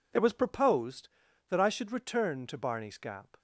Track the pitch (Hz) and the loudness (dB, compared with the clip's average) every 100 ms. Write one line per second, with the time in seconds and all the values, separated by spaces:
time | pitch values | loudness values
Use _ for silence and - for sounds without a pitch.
0 | _ - 220 - 247 - 269 147 117 - | _ 2 2 2 -2 4 4 4 0 -10
1 | - _ _ _ _ 185 202 - 214 240 | -20 _ _ _ _ 2 2 0 -6 -6
2 | - 233 208 135 123 131 127 113 107 - | -4 -2 -2 -4 -8 -6 -4 -4 -8 -10
3 | 117 98 - _ | -10 -12 -16 _